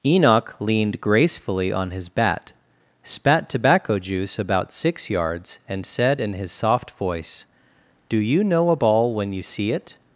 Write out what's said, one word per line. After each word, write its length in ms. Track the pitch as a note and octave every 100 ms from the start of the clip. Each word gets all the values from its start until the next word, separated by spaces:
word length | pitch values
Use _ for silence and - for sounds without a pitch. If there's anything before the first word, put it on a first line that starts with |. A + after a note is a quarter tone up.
Enoch 500 | C#3 F#3 C#3 A2 - -
leaned 400 | G#2+ A2 G#2+ -
gracefully 720 | G#2 G#2+ E3+ - - F#2+ F#2
on 200 | G2 F#2
his 180 | F#2 F2
bat, 440 | - A2 E2 - _ _ _ _ _
spat 440 | - - C3+ D#3 -
tobacco 520 | B2+ B2 F3+ - G#2
juice 400 | F2+ F#2+ G2 -
about 340 | F#2+ F#2+ -
six 360 | - E3 E3+ -
yards, 500 | F#2+ E2 F2 F2+ - -
and 180 | G2
said 360 | F2+ - B2 C#3+
in 140 | G#2+
his 180 | F#2+ F#2
soft 400 | - A2 A2+ -
voice: 540 | _ F#2+ E2+ D#2 - - _ _ _ _ _ _
"Do 100 | A2
you 260 | G#2+ D#3
know 260 | G#3 E3+ E3+
a 60 |
ball 400 | D#3+ A2+ A2 A#2+
when 200 | G#2+ G2+
you 100 | F#2+
see 280 | - - G#2
it?" 260 | D#3+ - - _